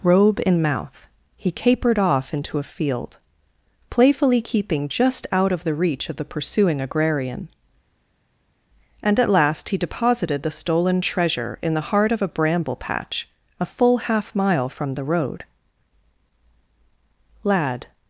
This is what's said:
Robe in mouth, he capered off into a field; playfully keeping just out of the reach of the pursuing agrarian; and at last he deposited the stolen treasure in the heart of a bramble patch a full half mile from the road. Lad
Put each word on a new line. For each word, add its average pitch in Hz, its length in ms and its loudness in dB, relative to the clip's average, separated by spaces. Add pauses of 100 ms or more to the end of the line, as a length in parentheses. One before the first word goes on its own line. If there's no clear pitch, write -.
Robe 196 440 4
in 170 160 4
mouth, 139 440 -4 (300)
he 185 140 -2
capered 240 480 0
off 165 340 0
into 147 240 -6
a 143 60 -2
field; 139 560 -6 (720)
playfully 262 500 4
keeping 165 480 -2
just 254 420 0
out 190 220 2
of 170 140 -4
the 156 80 0
reach 156 340 -2
of 151 80 -6
the 151 80 -6
pursuing 156 560 0
agrarian; 147 720 -2 (1500)
and 208 160 2
at 247 100 2
last 160 400 2
he 202 80 -2
deposited 165 680 -2
the 156 60 -2
stolen 180 520 0
treasure 127 600 -2
in 160 120 -2
the 156 160 -4
heart 208 200 2
of 220 140 0
a 190 60 0
bramble 156 480 0
patch - 520 -8 (320)
a 180 60 -2
full 247 320 2
half 214 380 -4
mile 180 340 2
from 139 240 -6
the 135 100 -6
road. 151 400 -4 (2000)
Lad 151 460 0 (220)